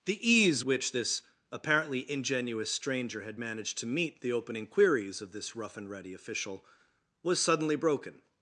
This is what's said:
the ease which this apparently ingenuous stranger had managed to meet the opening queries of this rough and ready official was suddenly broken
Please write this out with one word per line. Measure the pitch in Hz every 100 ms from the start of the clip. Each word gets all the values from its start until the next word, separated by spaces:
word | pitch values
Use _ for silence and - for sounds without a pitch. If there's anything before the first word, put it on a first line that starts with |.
the | - 220 233
ease | 233 202 135
which | 131 127 -
this | 127 110 - _ _ _
apparently | 120 156 151 160 127 123
ingenuous | 143 127 131 120 113 107
stranger | - 139 131 120 107
had | 104 107
managed | 117 110 104 -
to | 117
meet | 147 165 -
the | 123
opening | 120 110 113 107
queries | - 202 131 98 95
of | 98
this | 104 - 113
rough | 104 113
and | 101
ready | 98 92
official | 92 - 107 104 95 _ _ _ _ _ _
was | 170 175
suddenly | - 160 156 151
broken | 160 135 - - _ _